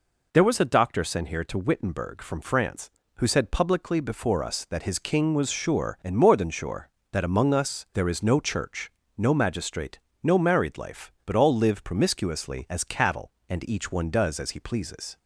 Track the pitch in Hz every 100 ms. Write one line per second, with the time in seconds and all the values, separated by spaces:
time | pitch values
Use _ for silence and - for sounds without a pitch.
0 | _ _ _ 156 202 247 143 123 117 -
1 | 80 - 76 80 82 98 101 165 95 73
2 | 50 - - 82 - 131 95 - - _
3 | _ - 123 147 113 - 170 180 - 165
4 | 123 110 123 90 60 - - 85 - 90
5 | - 151 156 151 139 - - 127 60 -
6 | 92 98 190 160 85 - 69 50 - _
7 | _ 98 87 95 139 139 143 - - 104
8 | 87 85 107 143 - - - - - _
9 | _ - 113 151 104 85 - - 69 -
10 | _ _ 147 185 165 175 82 - 50 -
11 | - _ - 101 147 117 110 101 - 90
12 | 185 - 92 78 - 65 - 87 - -
13 | 113 - - _ _ 90 - 104 - 90
14 | 82 110 90 76 67 - - 120 - -
15 | - -